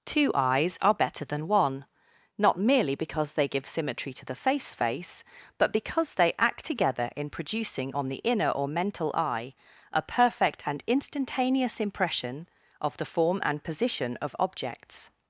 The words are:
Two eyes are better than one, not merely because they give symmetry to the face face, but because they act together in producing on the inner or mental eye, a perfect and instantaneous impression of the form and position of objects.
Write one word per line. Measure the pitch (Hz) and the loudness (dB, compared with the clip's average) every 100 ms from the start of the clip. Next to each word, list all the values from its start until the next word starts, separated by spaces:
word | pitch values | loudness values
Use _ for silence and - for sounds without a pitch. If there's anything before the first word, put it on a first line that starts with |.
Two | - 302 285 | -2 2 2
eyes | - 131 131 170 - | 2 2 2 2 2
are | 196 | 2
better | 202 127 - | 4 0 0
than | 147 147 160 | -4 -4 2
one, | 208 143 135 - _ _ _ _ | 4 4 0 -10 _ _ _ _
not | - 202 - | 2 4 4
merely | 214 269 151 | 4 4 4
because | 139 160 156 151 | 0 -2 -2 0
they | - 139 | 2 2
give | 135 - | 0 -2
symmetry | - 151 120 143 | -4 -2 -4 -8
to | 127 | -10
the | - | -10
face | 131 262 285 - | -2 0 0 -4
face, | - 117 135 180 - - - - _ | -2 -2 -2 -6 -10 -12 -20 -20 _
but | 175 | 0
because | 220 - - 320 | 0 0 -2 -2
they | - 170 - | 2 2 4
act | 233 - | -2 -2
together | - 254 156 127 120 | -6 0 0 0 -4
in | - 147 | -4 -8
producing | - 151 220 220 - 131 | -6 -4 -4 -4 -4 -4
on | 131 131 | -4 -4
the | 135 | -2
inner | 226 233 147 | 0 2 2
or | - 139 | 0 -2
mental | 160 196 - 151 | 0 -2 -2 -2
eye, | - 156 113 123 - - - _ | 0 0 -2 -6 -14 -20 -20 _
a | - | -2
perfect | - - 247 - 180 - - | 0 4 4 4 0 0 -6
and | 147 - | -4 0
instantaneous | 262 - 285 262 - 254 262 254 - | 0 0 -4 -4 0 2 2 0 -2
impression | 208 - 175 - 123 139 170 _ _ _ | -4 0 -2 0 -4 -8 -12 _ _ _
of | 151 - | -4 -4
the | |
form | 156 - 165 185 | -4 2 2 2
and | - 147 | -2 -2
position | - 156 247 - 123 120 | -6 -2 -2 0 -4 -4
of | 143 - | -6 -2
objects. | 185 - 123 - - - - _ | -2 -2 -8 -10 -14 -14 -14 _